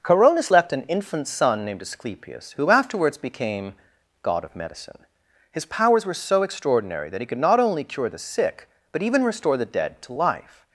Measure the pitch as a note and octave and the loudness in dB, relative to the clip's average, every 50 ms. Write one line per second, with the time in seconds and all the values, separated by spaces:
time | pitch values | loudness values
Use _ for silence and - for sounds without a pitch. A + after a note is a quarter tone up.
0 | - - F3+ F#3 A3+ C#4+ E4+ E4 C#4+ - F#3+ F3 E3+ - C#3+ C3 - - E3 G3+ | 4 4 4 8 8 6 6 4 2 6 6 6 6 4 -4 -6 -2 -2 -4 -4
1 | G3 - - D#3 C3+ - - - D3+ B2+ A2 G#2+ G#2 G#2 G2+ F2 F#2 - - _ | -2 -4 -6 -6 -6 -6 -2 2 2 2 2 0 -2 -6 -6 -8 -10 -12 -12 _
2 | - A#2+ F#2 - - - B1 A#1+ - - - - C#3+ E3 A3 C4 C4 C4 - G3+ | -8 -10 -10 -8 -14 -16 -14 -14 -16 -12 -6 -2 2 4 4 4 4 0 -2 0
3 | E3 C#3+ - - - B2+ - - B2+ G#2+ G#2 G2+ G2 G2 F#2+ _ _ _ _ _ | 0 0 -2 -4 -10 -10 -6 -6 -4 -4 -4 -4 -6 -10 -12 _ _ _ _ _
4 | _ _ _ _ - - F2 E2+ E2 D#2 _ E2+ E2 D#2+ D2+ - - - - - | _ _ _ _ -4 -2 -2 -2 -4 -6 _ -10 -10 -10 -10 -14 -18 -18 -20 -20
5 | _ _ _ _ _ _ _ _ _ _ _ D#3+ - _ - - A3 A#3 A#3 A3+ | _ _ _ _ _ _ _ _ _ _ _ -10 -8 _ -2 0 4 4 4 2
6 | - F#3+ E3+ - - - G3 G3 G3 F#3+ - - - D3 B2+ A#2 G#2 F#2+ E2+ D2+ | 2 -2 -8 -8 -2 0 2 2 2 0 -6 -4 0 2 2 2 0 -2 -6 -6
7 | D2+ D#2+ F#2 G2 B2 - D3 B2+ D3 E3+ A3 A#3+ B3 A3 F#3 D3+ C3 - - - | -6 -6 -6 -8 -6 -6 -4 0 4 4 4 4 4 2 0 -2 -4 -8 -6 -4
8 | B2+ G#2 E2 - - - - - - - - - - _ _ _ _ _ - D#3 | -4 -4 -6 -8 -12 -6 -2 0 0 0 -2 -8 -20 _ _ _ _ _ -6 -4
9 | F#3+ A#3 B3 C4+ C4 A#3 G#3 - - D#3+ C3+ B2+ A#2 - - F#2+ D#2 D#2 - _ | -2 0 2 2 2 0 -2 0 0 0 0 0 -2 -2 -2 -2 -4 -4 -6 _
10 | - - B2 C3+ E3+ E3+ G2+ - - - - _ _ _ | -16 -12 -4 0 0 0 0 -2 -10 -20 -20 _ _ _